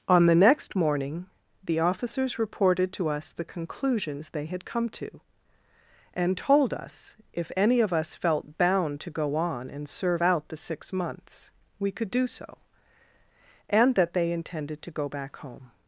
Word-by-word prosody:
On 175 -2 +7
the 170 -1 +7
next 210 - +6
morning 155 0 0 0.4
the 165 -3 0
officers 235 +10 -1
reported 185 -4 +2
to 180 -4 -2
us 150 0 -3
the 170 - -7
conclusions 165 - -3
they 150 -2 -5
had 180 +3 -7
come 235 -1 -2
to; - - -11 0.9
and 180 +1 0
told 280 -2 +4
us, - - -10 0.2
if 170 -1 -5
any 220 +6 +4
of 215 -6 +2
us 160 -1 -1
felt 155 -2 -1
bound 175 -5 +2
to 175 - -7
go 150 -2 -2
on 155 -6 -2
and 145 +1 -8
serve 175 +2 -1
out 175 -3 +2
the 160 - -8
six 160 0 -6
months, 185 -2 -6 0.3
we 200 0 0
could 225 +1 -5
do 250 +3 +1
so; - - -7 1.1
and 235 +5 +5
that 175 -3 +3
they 170 -2 +1
intended 155 -3 -5
to 175 - -10
go 150 -2 -3
back 140 -1 -8
home. 125 -2 -14
175 Hz, 170 wpm, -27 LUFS, 155-195 Hz, 1.1 s, On